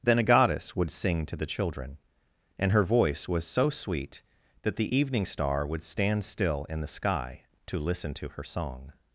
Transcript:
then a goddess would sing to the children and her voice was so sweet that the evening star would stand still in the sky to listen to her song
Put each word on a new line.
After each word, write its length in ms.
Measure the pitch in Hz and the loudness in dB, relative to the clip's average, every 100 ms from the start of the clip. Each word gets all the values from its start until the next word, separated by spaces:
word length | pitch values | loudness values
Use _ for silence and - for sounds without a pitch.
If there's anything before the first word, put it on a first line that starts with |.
then 160 | 120 120 | 4 4
a 40 | |
goddess 540 | 110 123 120 76 - - | 6 6 6 2 -4 0
would 160 | 85 | 0
sing 340 | - 98 82 78 | 0 0 0 -2
to 100 | 78 | -4
the 100 | 76 | -4
children 520 | - 92 71 67 67 _ _ _ _ _ - | -2 -2 -2 -8 -12 _ _ _ _ _ -2
and 140 | 95 | 4
her 120 | 107 | 4
voice 440 | 92 117 85 71 - | 4 4 4 0 -2
was 180 | 85 - | -2 0
so 240 | - 147 | 0 0
sweet 520 | - - 80 69 - _ _ _ _ | -2 -4 -4 -4 -14 _ _ _ _
that 140 | 110 101 | -4 -2
the 200 | 110 | 0
evening 320 | 131 139 123 | 2 2 0
star 420 | 95 - 69 69 73 | -2 -2 0 0 -2
would 160 | 82 | -4
stand 420 | - - 101 104 | -4 -2 0 0
still 420 | - - 90 73 73 | -2 0 0 0 -4
in 100 | 80 | -4
the 80 | 76 | -4
sky 540 | - 101 87 64 64 _ _ - | -2 -2 -2 -4 -12 _ _ -6
to 120 | 87 | -4
listen 360 | 76 87 78 | -2 -2 -4
to 160 | 69 71 | -6 -8
her 140 | - | -8
song 480 | 71 90 76 64 67 - _ | -8 -6 -6 -8 -14 -20 _